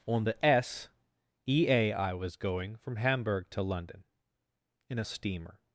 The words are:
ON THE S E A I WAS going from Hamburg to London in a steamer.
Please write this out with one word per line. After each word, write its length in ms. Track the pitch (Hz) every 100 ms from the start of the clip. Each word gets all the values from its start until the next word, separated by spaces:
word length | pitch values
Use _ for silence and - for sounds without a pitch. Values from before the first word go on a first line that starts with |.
| -
ON 180 | 117
THE 200 | 110 -
S 420 | 151 127 - - - _ _ _ _ _
E 220 | - 143 151
A 220 | 123 110
I 220 | 101 95
WAS 240 | 90 92 -
going 400 | 98 90 95 110
from 180 | -
Hamburg 520 | 113 127 131 110 98 90
to 100 | -
London 440 | 95 90 87 92 _ _ _ _ _ _ _ _ _
in 80 | 120
a 80 |
steamer. 600 | 107 - 104 90 82 92 _